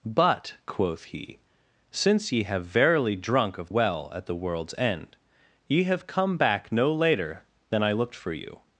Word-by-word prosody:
"But," 110 -1 +2
quoth 85 -3 -3
he, - - -12 0.5
"since 210 +1 +2
ye 115 - +2
have 95 -4 -4
verily 115 - +4
drunk 100 0 0
of 90 +2 -10
Well 115 +4 0
at - - -9
the 85 - -4
World's 85 -2 -5
End, 110 -11 -2 0.5
ye 165 +7 +3
have 185 -1 -1
come 190 -1 0
back 100 - +2
no 125 +7 +3
later 155 - +1 0.3
than 110 -1 +2
I 105 - +3
looked 120 +3 -2
for - - -7
you." - - -11
110 Hz, 170 wpm, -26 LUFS, -, 0.5 s, verily